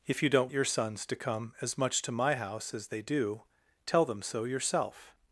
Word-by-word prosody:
If 135 +2 -1
you 150 - +6
don't 130 -2 +5
your 135 0 +2
sons 110 -3 0
to - - -3
come 115 -1 -4
as 125 0 -2
much 130 -2 +3
to - - -3
my 125 +5 +3
house 110 -3 -6
as 105 - -7
they 110 - -6
do, 105 -4 -1 0.4
tell 165 -1 +5
them 110 -8 -6
so 110 +3 -3
yourself. 130 +2 -1
120 Hz, 215 wpm, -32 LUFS, 110-135 Hz, 0.4 s, you